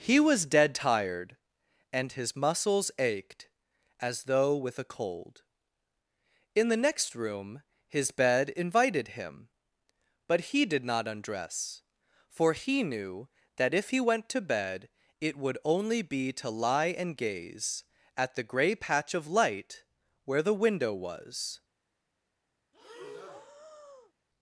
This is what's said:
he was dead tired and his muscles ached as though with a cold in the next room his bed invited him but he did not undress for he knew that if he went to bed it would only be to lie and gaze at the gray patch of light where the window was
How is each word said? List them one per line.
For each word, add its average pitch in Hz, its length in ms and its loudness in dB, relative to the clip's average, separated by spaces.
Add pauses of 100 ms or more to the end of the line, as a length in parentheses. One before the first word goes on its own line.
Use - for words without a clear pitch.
he 254 180 6
was 285 280 4
dead 147 280 6
tired 98 600 0 (560)
and 131 220 -4
his 123 200 -4
muscles 180 640 2
ached 113 520 -2 (500)
as 123 240 -4
though 135 320 4
with 127 240 -4
a 127 60 -8
cold - 560 -8 (1120)
in 233 140 4
the 226 100 2
next 294 340 0
room 107 500 -6 (220)
his 139 240 -2
bed 127 460 4
invited 175 640 0
him 76 300 -12 (760)
but 175 300 0
he 285 80 4
did 147 220 0
not 117 200 0
undress 104 760 -8 (480)
for 160 240 2
he 269 280 -2
knew 107 460 -6 (300)
that 127 160 2
if 202 160 0
he 262 100 2
went 226 300 0
to 196 200 -4
bed 95 380 -2 (320)
it 151 160 -2
would 135 300 -2
only 214 360 0
be 135 300 -2
to - 180 -8
lie 131 460 0
and 175 220 -6
gaze 98 680 -6 (320)
at 131 200 -2
the 117 140 -6
gray 147 240 2
patch 151 400 0
of 156 140 -2
light 156 560 -2 (400)
where 135 180 2
the 196 180 2
window 175 340 2
was 90 680 -8 (2750)